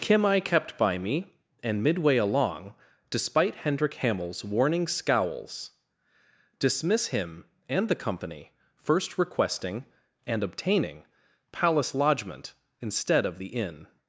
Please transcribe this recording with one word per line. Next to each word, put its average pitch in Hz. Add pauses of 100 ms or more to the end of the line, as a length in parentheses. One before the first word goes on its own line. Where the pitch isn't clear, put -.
Kim 208
I 196
kept -
by 95
me, 113 (260)
and 107
midway 151
along, 101 (380)
despite 170
Hendrik 147
Hamel's 92
warning 143
scowls, 90 (880)
dismiss 170
him 85 (220)
and 190
the 196
company, 82 (240)
first -
requesting, 107 (420)
and 110
obtaining, 92 (460)
palace 160
lodgment 131 (260)
instead 120
of 92
the 95
inn. 95 (220)